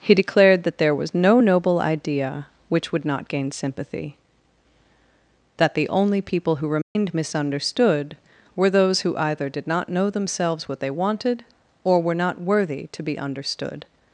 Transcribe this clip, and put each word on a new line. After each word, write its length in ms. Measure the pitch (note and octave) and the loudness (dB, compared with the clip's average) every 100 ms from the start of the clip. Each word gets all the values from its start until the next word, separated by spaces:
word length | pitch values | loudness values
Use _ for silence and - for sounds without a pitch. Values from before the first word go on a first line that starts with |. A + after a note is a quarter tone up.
He 140 | - | 6
declared 480 | G3 - G#3 G3 F#3 | 4 4 6 6 6
that 160 | F3 - | 2 0
there 160 | D#3 | 0
was 180 | C#3+ D3+ | 0 -2
no 260 | F3 F#3 A#3+ | 2 4 6
noble 400 | A3 F3+ F3+ F3 | 6 4 2 0
idea 680 | D#3 D#3+ D#3 C#3+ C3+ C#3+ C#3+ _ _ | 0 -2 -2 -2 -4 -8 -14 _ _
which 200 | E3 - | -2 0
would 120 | E3 | -4
not 240 | D3 C3+ - | -2 -6 -4
gain 240 | C#3+ C3+ | -4 -4
sympathy, 640 | - C#3 C3+ C#3 - D3+ - _ _ _ _ _ _ _ _ _ _ _ _ _ - | -4 -6 -6 -10 -10 -10 -14 _ _ _ _ _ _ _ _ _ _ _ _ _ 0
that 160 | D#3+ | 0
the 160 | - D3+ | 2 0
only 320 | F#3 G3+ G3+ | 2 2 0
people 340 | F#3+ F3+ E3 D3+ | -2 -2 0 -2
who 120 | D3+ | -2
remained 460 | D3+ - G#3 G3+ | -2 -2 -2 -2
misunderstood 1000 | E3 D#3 D#3 C#3+ C#3+ - - A#3+ D3 D3 D#3 _ _ _ - | -2 -4 -4 -2 -4 -4 0 2 2 -4 -14 _ _ _ 0
were 140 | F#3+ | 2
those 320 | F#3+ F#3+ F#3+ | 4 4 2
who 140 | F3+ - | -2 0
either 320 | D3+ D3+ C#3 | -2 -2 -4
did 180 | C#3+ D#3 | -6 -2
not 220 | E3+ - | -4 -2
know 200 | F3+ G3+ | -2 -2
themselves 580 | G3+ G3 - F3 D#3+ - | -2 -4 -2 -2 -2 -6
what 120 | C3+ | -6
they 100 | C3+ | -4
wanted, 540 | C#3+ F#3+ G#3+ B3 A#3+ - _ _ _ | -2 -2 0 -2 -4 -8 _ _ _
or 180 | F#3 F3+ | 2 2
were 120 | E3+ | 2
not 260 | E3+ F3+ - | 0 -2 -2
worthy 480 | F3 G#3 F3+ C#3+ D#3 | 0 0 0 -6 -10
to 140 | - | -8
be 160 | D#3 C#3+ | -6 -6
understood. 680 | C#3 C3+ C#3 - C#3 D3 - _ _ | -6 -6 -8 -8 -8 -10 -16 _ _